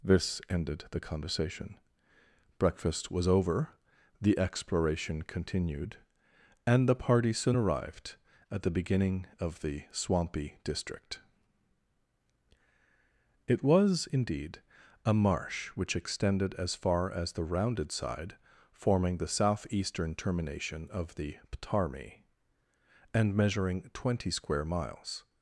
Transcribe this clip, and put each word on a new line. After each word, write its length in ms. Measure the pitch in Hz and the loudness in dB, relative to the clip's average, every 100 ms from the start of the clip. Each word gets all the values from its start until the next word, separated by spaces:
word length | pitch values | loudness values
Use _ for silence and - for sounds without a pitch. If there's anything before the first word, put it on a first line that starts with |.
This 380 | 85 95 - - - | 6 4 4 -8 -4
ended 360 | 87 78 76 - | -2 -2 -6 -6
the 80 | 87 | -8
conversation. 800 | - 78 80 - 78 - - - _ _ _ _ _ _ _ _ | -6 -8 -6 -4 -4 -6 -14 -14 _ _ _ _ _ _ _ _
Breakfast 540 | 92 - 85 - - | 0 2 -4 -4 -4
was 160 | 90 87 | 0 4
over, 420 | 95 87 90 156 _ _ _ _ _ | 4 4 0 -2 _ _ _ _ _
the 180 | 101 98 | 2 4
exploration 840 | 92 - - 85 80 78 - 78 | 2 -2 -2 2 2 0 -4 -6
continued, 760 | 80 90 82 95 85 71 92 - _ _ _ _ _ _ | -6 -8 -4 -2 -2 -4 -8 -10 _ _ _ _ _ _
and 240 | - 127 127 | 2 4 4
the 60 | |
party 380 | - - 120 117 | 2 4 4 4
soon 240 | 110 - | 0 2
arrived 600 | 123 101 69 - - - - _ _ _ | 2 2 0 -4 -12 -16 -18 _ _ _
at 140 | 101 | -4
the 80 | 92 | 0
beginning 560 | 85 87 95 95 95 92 - | 0 2 2 2 0 -6 -6
of 220 | 87 80 | -6 -4
the 240 | 78 71 - | -6 -6 -8
swampy 680 | - - 90 85 78 73 - | -8 0 0 0 -4 -8 -8
district. 560 | - 71 - - _ - _ _ _ _ _ _ _ _ _ _ _ _ _ _ _ _ _ _ _ _ _ _ - | -6 -6 -6 -14 _ -18 _ _ _ _ _ _ _ _ _ _ _ _ _ _ _ _ _ _ _ _ _ _ 0
It 160 | 123 | 2
was, 440 | 135 175 202 180 - | 6 6 6 2 0
indeed, 500 | 139 120 73 76 - _ - - _ | 0 0 -2 -6 -14 _ -20 -20 _
a 100 | - | 2
marsh 560 | 107 101 90 - - - | 4 6 4 -2 -10 -8
which 260 | - 92 87 | -6 -4 -4
extended 580 | - - 101 98 95 - | -6 0 2 2 0 -2
as 200 | 90 - | -6 -2
far 360 | 95 87 92 | 0 2 0
as 200 | 90 85 | -2 -6
the 120 | - | -4
rounded 480 | 80 85 110 110 76 | -2 0 0 -2 -4
side 460 | - 62 58 87 - _ - _ | -6 -6 -8 -10 -14 _ -20 _
forming 460 | _ - 95 90 87 | _ 4 4 4 0
the 100 | 78 | -4
southeastern 840 | - 104 104 - 104 95 - 82 | 2 2 2 -2 -2 -2 -4 -4
termination 760 | 80 101 87 78 76 - 80 82 | -4 -2 -2 -4 -6 -8 -10 -8
of 240 | 98 82 - | -6 -6 -6
the 220 | 73 - - | -10 -10 -14
ptarmi, 680 | - - 107 85 67 60 - _ _ _ _ _ _ _ _ _ 113 | -14 -2 0 0 -4 -14 -18 _ _ _ _ _ _ _ _ _ 0
and 200 | 107 101 | 2 4
measuring 540 | 104 98 95 90 - | 2 2 0 -2 -6
twenty 360 | - 127 120 95 | -6 -4 -2 -4
square 360 | - - 73 78 | -6 -2 -2 0
miles. 580 | 87 64 50 - - _ _ | -4 -4 -10 -14 -14 _ _